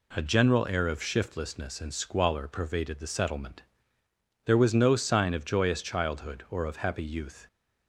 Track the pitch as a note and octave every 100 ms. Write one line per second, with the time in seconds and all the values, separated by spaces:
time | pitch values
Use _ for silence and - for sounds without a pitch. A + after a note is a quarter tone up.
0 | _ - D#2 A2 B2+ B2 - F#2 F2 D#2+
1 | - A#2+ G2+ - D2+ - C#2+ - D#2 -
2 | - F#2+ F2 D2+ C#2 - E2 F2 D#2+ C#2+
3 | D#2 - F2 D2 C#2 - _ _ _ _
4 | _ _ _ _ - A#2 B2 A2+ B2 C3
5 | - A2 F#2+ E2+ D#2 G2+ F#2 E2+ - F#2
6 | E2 D2 D2+ C#2 - F#2+ D#2 - F#2+ E2+
7 | D#2 D#2+ C#2+ - - _ _ _